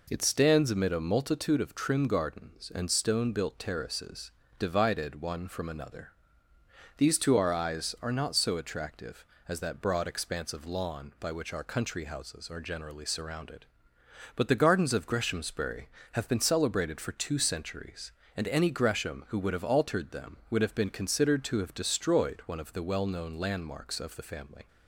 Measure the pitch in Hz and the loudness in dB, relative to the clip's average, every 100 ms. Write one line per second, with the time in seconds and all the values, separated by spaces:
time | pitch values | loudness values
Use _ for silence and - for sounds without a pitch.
0 | - 104 - - 147 156 143 98 95 85 | -6 0 0 4 6 6 6 2 2 2
1 | 82 113 143 151 - 143 95 - - 139 | 2 2 2 -2 2 2 0 -4 0 2
2 | 135 98 76 - - - - - 90 - | 2 2 0 -6 -18 -16 -10 -6 0 2
3 | - 110 120 101 92 - - 85 - - | 2 2 2 0 -2 -4 -4 -4 -4 -8
4 | - - - _ _ - 95 90 110 92 | -8 -14 -16 _ _ -4 0 4 4 2
5 | 76 73 85 85 90 - 82 80 67 - | -4 -6 -4 -4 -6 -6 -6 -6 -10 -12
6 | - _ _ _ _ _ _ - - - | -16 _ _ _ _ _ _ -20 -20 2
7 | 147 160 - 120 92 85 82 82 - - | 4 4 6 6 4 2 0 -2 -6 -6
8 | 120 127 143 - - 85 - 82 76 - | -4 -2 0 2 2 -2 -4 -6 -8 -8
9 | 57 - - _ - 85 85 - 101 90 | -14 -14 -20 _ -8 -6 -4 -2 0 0
10 | 85 - - 87 82 78 78 90 90 73 | 0 -4 -4 -4 -4 -8 -4 -2 -2 -4
11 | 69 _ 85 80 - 78 - 120 113 87 | -12 _ -6 -6 -6 -8 -4 -2 -2 -4
12 | 76 73 - - - 82 78 82 78 76 | -6 -10 -10 -14 -12 -10 -8 -8 -8 -8
13 | 90 - 80 80 78 73 - _ _ _ | -6 -6 -6 -10 -10 -16 -20 _ _ _
14 | _ - - - 123 120 151 185 156 113 | _ -20 -12 -4 2 6 6 6 4 2
15 | - 117 - 87 - - 67 60 - - | 0 0 0 -4 -6 -4 -4 -4 -12 -20
16 | - - - 120 - 165 139 101 82 78 | -6 -4 0 2 4 6 4 2 0 -4
17 | - - - 143 - 80 - - - - | -8 -6 -2 2 2 0 -6 -10 -12 -14
18 | - _ - - 98 143 175 135 120 104 | -16 _ -10 -4 0 2 2 4 2 4
19 | 85 69 - 107 95 87 82 135 151 95 | -4 -6 -4 -2 0 -2 2 2 4 -2
20 | 73 71 - 95 - 113 107 - 98 - | -4 -10 -12 -18 -2 2 2 2 -2 -2
21 | 98 - 147 143 - 113 90 - - - | -2 2 4 2 2 -2 -2 -4 -2 0
22 | - 170 76 - - 82 76 95 85 98 | 4 4 4 -4 -6 -6 -6 -6 0 0
23 | 98 90 82 80 95 98 80 73 - - | 2 -2 -4 -2 -2 -2 -4 -10 -8 -8
24 | 82 - - 76 71 - - _ | -6 -10 -10 -12 -12 -18 -20 _